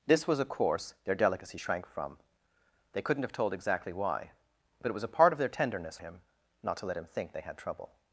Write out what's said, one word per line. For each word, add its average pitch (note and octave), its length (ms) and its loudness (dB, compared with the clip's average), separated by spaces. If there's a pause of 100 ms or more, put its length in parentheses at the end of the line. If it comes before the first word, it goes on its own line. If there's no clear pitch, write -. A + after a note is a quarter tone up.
This D#3 200 6
was D3+ 120 2
a C3+ 60 2
course - 480 0 (120)
their G2 100 2
delicacy F#2 420 2
shrank F2+ 320 -4
from; C#2+ 320 -8 (720)
they G3 80 -2
couldn't C#3+ 220 0
have A#2+ 100 -4
told G#2 200 0
exactly F#2 400 -2
why, F2+ 380 -2 (500)
but B2 80 -2
it A2 40 -2
was G2+ 100 -4
a A#2 60 -6
part E3+ 240 8
of D3 60 -6
their C3 100 0
tenderness G2+ 480 -4
him E2+ 240 -14 (420)
not E2+ 140 -2
to - 80 -10
let F2+ 120 -2
him E2 80 -6
think E2+ 280 -8
they D#2 80 -8
had D#2+ 160 -12
trouble. - 340 -8 (220)